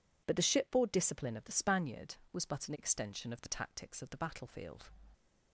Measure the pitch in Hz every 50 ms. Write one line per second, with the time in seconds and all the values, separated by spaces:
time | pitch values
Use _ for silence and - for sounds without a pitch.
0 | _ _ _ _ _ - - - 170 - - 285 - _ - 254 247 220 - 185
1 | - - 151 - 143 120 113 107 - - - - - 208 190 185 170 135 107 -
2 | 82 - - - - _ - 180 - - 147 135 - - 147 - - - - -
3 | 113 101 101 - - 120 117 - - - - - - - _ - - - - -
4 | 135 127 - - 165 160 - - 127 - - 107 101 82 - - - - - -
5 | - - - _ _ _ _ _ _ _